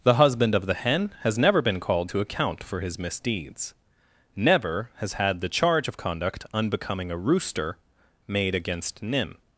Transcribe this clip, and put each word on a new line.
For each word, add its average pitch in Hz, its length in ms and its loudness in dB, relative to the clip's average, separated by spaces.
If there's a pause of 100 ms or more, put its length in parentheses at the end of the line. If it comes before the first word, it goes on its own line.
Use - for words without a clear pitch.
The 123 120 8
husband 120 400 6
of 95 100 0
the 95 80 0
hen 175 480 -2
has 110 160 0
never 170 240 4
been 104 180 0
called 87 300 0
to 98 120 0
account 104 420 -4
for 95 160 -6
his 87 180 -4
misdeeds, 87 800 -6 (640)
never 110 640 2
has 104 160 -6
had 98 260 0
the 92 80 -2
charge 160 400 2
of - 80 -10
conduct 87 560 -4
unbecoming 101 580 -2
a 85 60 -2
rooster, 90 640 0 (500)
made 98 260 2
against 87 480 -4
nim. 107 360 -4 (180)